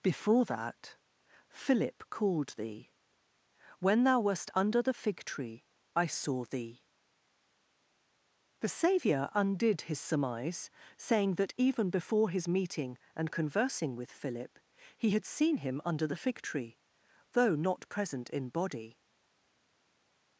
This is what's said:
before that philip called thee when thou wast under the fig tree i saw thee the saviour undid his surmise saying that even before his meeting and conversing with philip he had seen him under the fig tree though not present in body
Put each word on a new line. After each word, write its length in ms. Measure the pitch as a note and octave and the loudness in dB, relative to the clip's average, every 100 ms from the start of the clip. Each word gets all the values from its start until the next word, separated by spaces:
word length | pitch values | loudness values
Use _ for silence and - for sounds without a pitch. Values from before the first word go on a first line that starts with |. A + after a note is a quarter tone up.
before 420 | G3 - G#3 A#3+ | 2 2 4 4
that 520 | A#3+ A2+ A#2 - - - _ _ _ - _ | 4 -2 -4 -8 -20 -20 _ _ _ -20 _
philip 600 | - - B3 C3 _ - | -8 2 2 2 _ -12
called 460 | - G#3 E3+ C#3 | -2 0 0 -2
thee 340 | - A2 G#2+ B2 _ _ _ _ _ _ _ - - | -6 -8 -8 -16 _ _ _ _ _ _ _ -20 -2
when 260 | F#3 A3 | 2 6
thou 160 | C4 B3+ | 6 6
wast 300 | G3+ F#3 - | 4 0 0
under 260 | F#3 G3+ A#3+ | 0 4 4
the 140 | A#3+ | 2
fig 280 | B3+ A3 F#3 | 0 -4 -4
tree 400 | - - A#2+ A2+ _ _ _ | -8 -6 -8 -10 _ _ _
i 120 | E3+ F3 | 0 0
saw 360 | - - B2+ | -2 -2 -2
thee 420 | B2 C3 A#2 A#2+ _ _ _ _ _ _ _ _ _ _ _ _ _ _ _ _ _ _ | -2 -6 -6 -12 _ _ _ _ _ _ _ _ _ _ _ _ _ _ _ _ _ _
the 80 | G#3 | -6
saviour 600 | - E4+ F#4+ G#3+ C#3 C3+ | 0 2 4 2 2 0
undid 480 | G#3 G3 F#3+ A#3 F3+ | 0 0 2 2 2
his 180 | - D3+ | -4 -8
surmise 720 | - D3 C3+ A#2 C#3 F3+ - - - | -2 0 0 -2 -4 -6 -14 -20 -20
saying 380 | - - A3 G3 | -20 0 2 2
that 200 | F3+ G3 - | 0 -2 2
even 320 | B3+ B3 F#3+ | 2 2 0
before 400 | F3+ - G#3+ G#3+ | 0 0 2 2
his 180 | F3+ E3+ | 0 0
meeting 500 | F#3 F#3 - C3 B2+ _ | 0 0 -4 -6 -10 _
and 180 | - D#3+ | -6 -4
conversing 640 | - D3+ G3 B3+ - D3 | -2 0 0 0 -2 -4
with 160 | A#2+ B2 | -4 -10
philip 480 | - F#2+ A#2 - - _ _ - | -8 -8 -6 -10 -16 _ _ -20
he 160 | _ A3 | _ 0
had 160 | G#3 - | 0 -2
seen 320 | - D#4 C#4 | 0 0 2
him 240 | C3+ C3 | -2 -2
under 220 | E3+ D#3 D#3+ | -2 0 0
the 100 | |
fig 280 | E3+ E3 - | 0 -4 -4
tree 340 | - C#3+ A#2 - _ _ _ _ _ | -6 -6 -6 -12 _ _ _ _ _
though 240 | A#3+ A#3+ D3+ | 2 4 4
not 320 | F3+ F3+ - | 0 -2 -6
present 400 | - G3 B2+ B2 | -6 -4 -6 -6
in 220 | C#3+ B2+ | -6 -4
body 500 | E3 F#3 C3 A2 _ _ _ _ _ _ _ _ _ _ _ _ _ _ | -4 -4 -6 -12 _ _ _ _ _ _ _ _ _ _ _ _ _ _